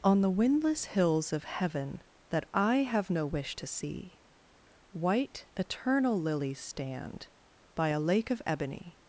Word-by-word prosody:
On 195 0 +7
the 195 -1 +4
windless 290 +10 +3
hills 160 -5 +2
of 155 -1 -2
Heaven, 150 -6 -3 0.3
That 160 -3 -1
I 210 +6 +5
have 225 -8 +1
no 160 -4 +1
wish 140 -2 -4
to - - -8
see, - - -7 0.7
White, 185 +10 -1
eternal 255 +2 +1
lilies 140 -4 -2
stand, 135 -3 -8 0.5
By 160 -1 +2
a 150 -1 +1
lake 185 +10 +2
of 255 - -2
ebony. 160 +3 -4
180 Hz, 145 wpm, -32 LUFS, 155-220 Hz, 0.7 s, On